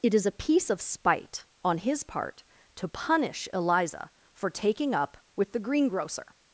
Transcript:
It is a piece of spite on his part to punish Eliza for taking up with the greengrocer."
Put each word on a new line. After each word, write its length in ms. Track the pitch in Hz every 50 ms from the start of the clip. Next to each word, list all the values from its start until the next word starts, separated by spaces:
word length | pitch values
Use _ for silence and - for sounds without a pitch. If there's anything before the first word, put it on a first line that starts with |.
| -
It 120 | 233 196
is 100 | 214 185
a 60 | 202
piece 400 | - - - - 311 370 - -
of 100 | - -
spite 640 | - - - - _ 180 165 - - - - - - _ _ _ -
on 140 | 185 170
his 300 | 165 185 247 302 285 -
part 400 | - - 135 - - - - _ _ _ _ _ _ _
to 100 | - -
punish 640 | 165 - - - - 320 330 277 147 156 - - -
Eliza 600 | - 185 170 170 175 180 180 160 - - - - _ _ _ _ _
for 160 | - - -
taking 440 | - - - 208 214 - 294 277 220
up 240 | 147 143 - - - _ _ _
with 160 | - 196 - -
the 60 | 240
greengrocer." 760 | 196 226 285 294 285 247 185 185 151 - - - - - - _ _ _